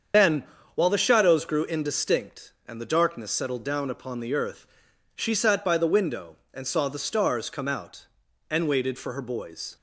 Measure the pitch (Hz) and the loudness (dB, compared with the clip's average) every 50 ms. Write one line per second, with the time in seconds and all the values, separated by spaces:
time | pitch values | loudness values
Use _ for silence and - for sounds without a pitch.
0 | _ _ - 214 202 170 156 143 - - - - - _ _ - 170 180 196 190 | _ _ 6 6 6 6 4 0 -4 -8 -20 -20 -20 _ _ 0 2 2 2 2
1 | - - 247 220 202 180 165 156 - - 156 151 156 - 170 156 147 147 - - | 2 4 4 6 6 6 6 4 2 -2 -2 -2 0 -2 -2 -2 -2 -2 -4 -4
2 | - - 175 135 104 95 - - - - _ _ _ - 117 113 117 107 151 165 | 0 0 0 0 0 -8 -18 -20 -20 -20 _ _ _ -14 -10 -10 -4 0 2 2
3 | 170 165 - 120 110 101 - - 139 123 127 120 107 139 147 147 143 135 120 - | 2 2 0 -6 -8 -6 -4 -4 -4 -4 -4 -4 -4 -4 -4 -2 -4 -4 -6 -8
4 | - 131 123 120 117 117 139 147 123 101 92 - - _ _ _ _ _ _ _ | -8 -8 -6 -6 -4 -2 -2 -2 -2 -4 -6 -12 -20 _ _ _ _ _ _ _
5 | _ _ _ - - 226 226 - - 220 202 185 - 185 170 165 170 160 175 214 | _ _ _ -6 -2 -2 0 2 2 2 2 2 2 0 2 2 2 4 4 2
6 | 202 151 120 98 87 85 78 _ _ _ - 135 131 - - 165 143 139 135 143 | 2 0 -4 -6 -8 -12 -18 _ _ _ -14 -10 -8 -2 0 0 0 0 -4 -6
7 | - - - 220 196 156 127 117 107 - - 151 131 139 139 110 87 - - - | -8 -2 0 0 2 2 2 0 -4 -6 -6 -4 -4 -2 -4 -4 -6 -12 -18 -20
8 | - _ _ _ _ _ _ _ _ _ 156 165 170 151 143 135 123 131 127 - | -20 _ _ _ _ _ _ _ _ _ -2 0 0 2 2 2 0 0 -4 -4
9 | - 135 123 135 127 113 123 110 95 85 82 - - - - _ | -6 -6 -6 -6 -6 -4 -6 -6 -6 -8 -12 -12 -14 -14 -14 _